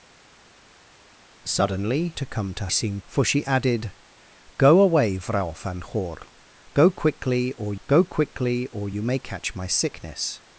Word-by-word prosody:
Suddenly 110 - 0
to 140 - -3
come 100 -6 -5
to 100 - -6
seemed, 100 +1 0
for 135 - 0
she 145 +6 +2
added, 125 -6 0 0.6
"Go 150 +8 +8
away, 155 - +4
Vrouw 95 -3 -3
van 90 +2 -8
Goorl, 90 -4 -7 0.5
go 160 +6 +7
quickly 130 -7 -1
or 105 -4 -6
go 160 +7 +6
quickly 125 -6 -2
or 105 -4 -7
you 105 +1 -6
may 125 +4 -1
catch 115 - -7
my 90 -1 -7
sickness." - - -2
120 Hz, 135 wpm, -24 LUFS, 100-140 Hz, 0.6 s, Go